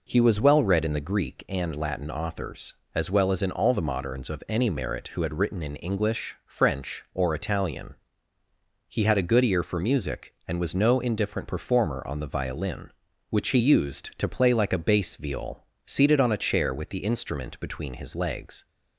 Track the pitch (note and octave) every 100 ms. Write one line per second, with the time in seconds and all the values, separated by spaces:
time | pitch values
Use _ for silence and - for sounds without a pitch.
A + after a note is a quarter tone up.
0 | _ B2 A#2 G#2 C3+ D3 G#2+ E2+ D2+ D2+
1 | D2 G2+ C2+ - - F#2+ F2 D2 D2+ C2
2 | D2 C2 E2 - A#1 - - - _ -
3 | E2 G2 F#2+ F#2 G2 - G#2+ A#2 D#2 C2
4 | C2+ C2 C2+ D2+ - A2+ B2 D2 A#1+ A#1+
5 | - - D#2+ D2+ G2 F#2 D2+ D2 F2 F#2+
6 | G#2+ A#2 - - _ - A#2+ C#2 - -
7 | - - F2+ D#2 - G2+ F#2 - - -
8 | _ _ _ _ _ _ _ _ _ -
9 | G#2+ G#2 F2 A#2 B2 F2+ E2 F2 G2 C3+
10 | F2 B1+ - _ - F2 E2+ F2 A2 B2+
11 | B2 A2 G#2 - - F2+ - B2 F#2 C2+
12 | - D2 C#2+ C#2 C2 C2+ F#2+ G1+ - _
13 | _ _ _ G#2+ - B2+ A#2+ B2+ C#2+ -
14 | - - F#2 - B2+ A#2 G#2 F2+ E2 G#2+
15 | G2 - D2 B1+ A1+ - _ _ - -
16 | C#3+ D3 A#2+ G#2+ - F#2 C#2+ C2 D#2 F#2+
17 | G#2 A#2 - D2 A#1+ - - - C#2+ B1+
18 | D2 F2 F2 A1 G#1+ - _ _ _